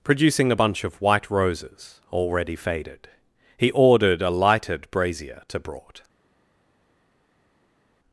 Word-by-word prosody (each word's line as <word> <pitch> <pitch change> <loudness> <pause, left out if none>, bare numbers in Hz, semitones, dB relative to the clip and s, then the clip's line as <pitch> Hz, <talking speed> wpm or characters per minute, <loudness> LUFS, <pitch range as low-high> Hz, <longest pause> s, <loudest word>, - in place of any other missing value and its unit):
Producing 145 -3 +3
a - - +3
bunch 110 -4 0
of 85 -1 -9
white 105 +1 +2
roses, 95 -5 -4
already 90 -1 -3
faded, 80 -2 -8 0.5
he 120 +1 +1
ordered 115 -9 +5
a 90 - 0
lighted 100 +5 +1
brazier 90 -4 -5
to - - -7
brought. - - -16
100 Hz, 110 wpm, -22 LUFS, 90-115 Hz, 0.5 s, ordered